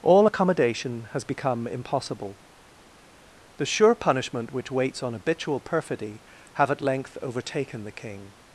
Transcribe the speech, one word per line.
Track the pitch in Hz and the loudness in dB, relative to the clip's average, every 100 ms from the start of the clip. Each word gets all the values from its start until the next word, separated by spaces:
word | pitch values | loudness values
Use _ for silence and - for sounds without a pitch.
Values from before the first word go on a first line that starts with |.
All | 165 190 | 8 8
accommodation | 214 - 185 170 123 113 131 117 113 | 8 4 2 4 2 0 -6 -8 -8
has | 143 - | -8 -6
become | 135 139 120 117 | -4 -2 -2 -4
impossible. | 123 120 135 - 104 101 101 - - - - - - - - - - - - | -6 -4 -4 -4 -10 -10 -12 -20 -20 -20 -20 -20 -20 -20 -20 -20 -20 -20 -6
The | |
sure | 147 - 214 | -4 6 6
punishment | 233 170 131 - 123 117 | 6 2 2 0 -6 -6
which | 131 - | -6 -2
waits | 131 131 - | -2 -2 -2
on | 127 | -6
habitual | 113 160 160 - 135 | -4 -2 -2 -2 -4
perfidy | - 160 - 127 107 107 - - - | -2 -4 -2 -8 -8 -12 -20 -20 -10
have | - 139 | 0 0
at | 139 | 2
length | 135 135 131 - | 0 -2 -6 -8
overtaken | 135 120 - 151 135 120 | -6 -6 -4 -6 -6 -8
the | 104 | -12
King. | - 113 98 98 - - | -12 -14 -14 -18 -20 -20